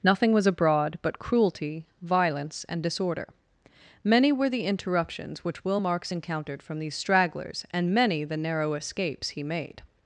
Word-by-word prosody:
Nothing 195 Hz, +5 st, +5 dB
was 210 Hz, -2 st, +5 dB
abroad 155 Hz, -3 st, +3 dB
but 160 Hz, -, -3 dB
cruelty, 165 Hz, -9 st, 0 dB, 0.2 s
violence, 170 Hz, -5 st, 0 dB
and 170 Hz, -, -4 dB
disorder. 170 Hz, +1 st, -2 dB, 0.8 s
Many 240 Hz, +7 st, +6 dB
were 275 Hz, -1 st, +2 dB
the 250 Hz, -3 st, -2 dB
interruptions 180 Hz, -4 st, -2 dB
which 170 Hz, -2 st, -6 dB
Will 195 Hz, +2 st, +1 dB
Marks 180 Hz, -2 st, -1 dB
encountered 155 Hz, -4 st, -6 dB
from 155 Hz, -1 st, -9 dB
these 155 Hz, -2 st, -6 dB
stragglers, 185 Hz, -1 st, +1 dB
and 175 Hz, +2 st, 0 dB
many 205 Hz, -12 st, +3 dB
the 155 Hz, +1 st, -5 dB
narrow 155 Hz, -1 st, -1 dB
escapes 150 Hz, 0 st, -4 dB
he 145 Hz, -, -8 dB
made. 155 Hz, 0 st, -6 dB
175 Hz, 155 wpm, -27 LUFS, 155-195 Hz, 0.8 s, Many